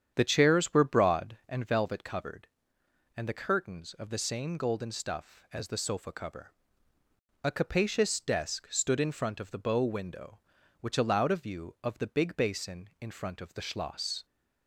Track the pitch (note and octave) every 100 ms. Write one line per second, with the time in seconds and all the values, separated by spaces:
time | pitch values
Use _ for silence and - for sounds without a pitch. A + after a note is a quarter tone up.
0 | _ - A#2+ - D3 E3 E3+ D3 C#3+ A#2
1 | F#2+ E2 G2+ A2+ - B2+ A2+ A2+ G#2 G2+
2 | - F#2+ - - - _ _ _ _ _
3 | _ - A#2 - - F#3+ - F2 E2 -
4 | G#2 A2 - A#2+ D3 E3+ B2+ A2+ A#2 A2
5 | - D#2 - - _ - A2 A2 - G2+
6 | - - E2+ - - _ _ _ _ _
7 | _ _ _ _ C#3+ - - F3+ G3+ -
8 | G#3+ - - G2+ D2+ - - - - C3
9 | D3+ D3+ A#2 G#2 G#2 G#2 A2 A2+ B2+ G#2
10 | F#2 D#2 - - _ _ _ _ A#2 -
11 | A2+ G2+ C3+ F#3 A2 F2+ F2 - A#2+ -
12 | A2+ - E3+ - A2+ G2 - F2+ G2 _
13 | A#2 - G2 F#2 F2 - - G#2+ D#2 -
14 | - - - _ _ _